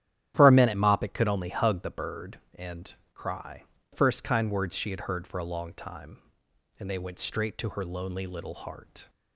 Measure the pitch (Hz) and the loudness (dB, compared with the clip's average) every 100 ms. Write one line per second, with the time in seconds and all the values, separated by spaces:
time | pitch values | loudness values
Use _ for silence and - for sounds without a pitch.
0 | _ _ _ - 143 131 123 101 104 104 | _ _ _ 8 10 10 6 4 4 4
1 | 107 - 107 101 90 - 117 92 90 - | 0 -2 0 0 -4 0 0 0 -6 -8
2 | 82 85 95 - _ - 90 87 87 - | -8 -8 -12 -16 _ -14 -10 -10 -14 -18
3 | _ - - 92 71 69 _ _ _ - | _ -8 -8 -6 -10 -16 _ _ _ 2
4 | 135 - - 120 110 101 95 - 104 95 | 2 2 0 0 0 -2 -2 -4 -4 -6
5 | - 90 - 92 87 85 85 - - 85 | -6 -6 -6 -8 -6 -6 -8 -10 -12 -12
6 | 78 113 _ _ _ _ _ _ 98 95 | -16 -18 _ _ _ _ _ _ -6 -4
7 | 92 90 - 113 107 - 107 - 87 90 | -6 -4 -4 -2 -4 -4 -6 -4 -6 -4
8 | 92 92 92 90 80 82 - 80 - - | -4 -6 -6 -8 -10 -10 -12 -12 -16 -20
9 | - _ _ | -20 _ _